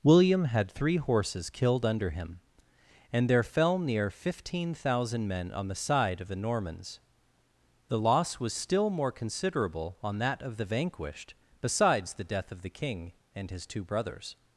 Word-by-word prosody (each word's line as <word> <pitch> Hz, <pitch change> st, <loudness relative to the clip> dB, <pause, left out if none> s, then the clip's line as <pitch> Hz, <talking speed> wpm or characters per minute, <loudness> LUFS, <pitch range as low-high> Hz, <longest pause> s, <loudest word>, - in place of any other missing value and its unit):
William 180 Hz, +4 st, +9 dB
had 105 Hz, -8 st, +1 dB
three 155 Hz, -, +1 dB
horses 110 Hz, -, 0 dB
killed 125 Hz, -1 st, +2 dB
under 110 Hz, -4 st, +1 dB
him; 85 Hz, +1 st, -9 dB, 0.7 s
and 120 Hz, +1 st, +3 dB
there 120 Hz, -1 st, +7 dB
fell 165 Hz, -, +3 dB
near 115 Hz, -, 0 dB
fifteen 175 Hz, -, -4 dB
thousand 120 Hz, -6 st, -1 dB
men 90 Hz, -2 st, -4 dB
on 100 Hz, 0 st, -5 dB
the 95 Hz, -, -6 dB
side 130 Hz, -8 st, +2 dB
of 95 Hz, -, -10 dB
the 95 Hz, 0 st, -7 dB
Normans: 105 Hz, -7 st, -4 dB, 0.9 s
the 115 Hz, -, 0 dB
loss 115 Hz, +9 st, +3 dB
was 115 Hz, -4 st, -3 dB
still 185 Hz, -, +2 dB
more 145 Hz, -9 st, 0 dB
considerable 100 Hz, -, -3 dB
on 105 Hz, 0 st, -3 dB
that 130 Hz, +3 st, 0 dB
of 130 Hz, -4 st, -8 dB
the 115 Hz, -1 st, -4 dB
vanquished, 110 Hz, -, -4 dB, 0.3 s
besides -, -, +4 dB
the -, -, -9 dB
death 95 Hz, -1 st, -5 dB
of 90 Hz, -, -12 dB
the 95 Hz, -, -8 dB
king 90 Hz, -, -6 dB, 0.2 s
and 100 Hz, -1 st, -9 dB
his 90 Hz, -2 st, -9 dB
two 105 Hz, -, -7 dB
brothers. 90 Hz, -, -5 dB
115 Hz, 170 wpm, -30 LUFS, 95-140 Hz, 0.9 s, William